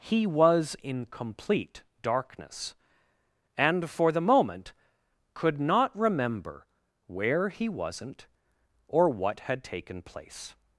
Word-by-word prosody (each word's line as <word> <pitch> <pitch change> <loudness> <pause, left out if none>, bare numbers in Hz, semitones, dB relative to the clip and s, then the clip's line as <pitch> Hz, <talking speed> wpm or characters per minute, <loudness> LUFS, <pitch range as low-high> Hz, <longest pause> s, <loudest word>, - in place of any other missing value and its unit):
He 225 0 +1
was 165 -3 +5
in 130 -3 -6
complete 115 -4 -4 0.2
darkness, - - -4 0.8
and 165 +6 +3
for 165 +2 +2
the 170 - 0
moment 185 - +3 0.6
could 160 -3 0
not 215 - +3
remember 130 - -2 0.4
where 110 - 0
he 225 +4 -4
wasn't 195 - -8 0.6
or 170 +4 +5
what 105 - -3
had 130 -1 -4
taken 90 -5 -10
place. - - -14
160 Hz, 110 wpm, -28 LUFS, 120-185 Hz, 0.8 s, was